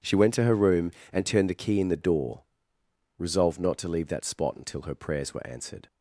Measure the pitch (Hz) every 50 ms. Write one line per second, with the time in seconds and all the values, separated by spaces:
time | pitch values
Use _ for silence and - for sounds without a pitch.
0 | - - - 98 104 110 117 - 117 120 113 104 101 95 90 87 85 87 - -
1 | - - - 92 95 - - 104 95 92 90 - - - 104 98 95 92 87 73
2 | - 92 85 76 65 60 57 - _ _ _ _ _ _ _ _ _ _ _ _
3 | _ _ _ - 85 85 82 95 90 85 80 - 87 90 73 - - 87 82 85
4 | 82 - 85 - - - - - 80 65 - - - - - 71 - 78 67 _
5 | - - 78 71 71 - - 60 - - 62 60 - - - - - _ _ _